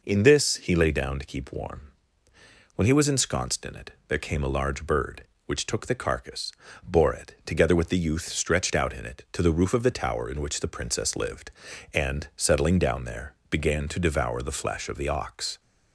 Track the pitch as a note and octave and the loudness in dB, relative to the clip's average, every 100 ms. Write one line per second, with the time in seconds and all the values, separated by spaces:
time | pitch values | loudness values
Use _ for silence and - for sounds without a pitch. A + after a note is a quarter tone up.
0 | - G2+ A#2 D3 - - - E2+ D#2+ C#2 | 2 6 8 8 4 -2 0 4 4 2
1 | C2+ C2+ - C2 C2+ - G1+ - - _ | -4 -6 -6 -10 -8 -10 -10 -12 -18 _
2 | _ _ _ _ - - _ - G2+ C#3+ | _ _ _ _ -20 -20 _ 0 4 6
3 | C#3+ C3+ - C2+ B1 - - - - - | 4 2 0 -2 -4 -6 -8 -14 -18 -20
4 | _ D2 - D#2 C2+ C2+ C#2 C#2 D2+ D2 | _ -4 -2 -2 0 0 -2 -4 0 0
5 | - - - _ - - - A2 - B2 | 0 -10 -20 _ -8 -6 -4 -6 -4 -4
6 | - B1+ - - - _ - - - E2+ | -2 -4 -6 -12 -12 _ -20 -20 2 4
7 | D2 A#1 - - - D#2+ D#2+ F2 E2 F2+ | 4 2 -14 -18 -6 2 4 4 4 0
8 | E2 D#2 - - - F2 - D#2 C2+ - | 0 -2 -4 -6 0 0 0 -2 -2 -4
9 | A1 - - - E2+ D#2+ F2 B2 B2 - | -12 -14 -10 2 2 4 2 2 0 0
10 | B1+ A1+ A#1 C#2+ C#2+ - - - A#1+ - | -4 -4 -4 -6 -4 -4 -6 -6 -4 -2
11 | - - A1 - - - - - - E2 | -2 -2 -6 -6 -16 -18 -18 -18 -4 -2
12 | C2+ C#2 - - - D2 D#2 F#2 C#2 B1 | 0 -4 -8 -4 2 4 6 4 2 0
13 | A#1+ A#1 C2 _ _ D#2+ D2 D2+ D2 - | -6 -10 -12 _ _ 0 0 0 -2 0
14 | E2+ C#2 A#1+ A#1+ C2+ - G#1 G#1 - G#1+ | 0 0 -2 -4 -6 -4 -6 -6 -8 -6
15 | C#2 C#2+ - - - - _ _ _ | -4 -4 -6 -8 -10 -10 _ _ _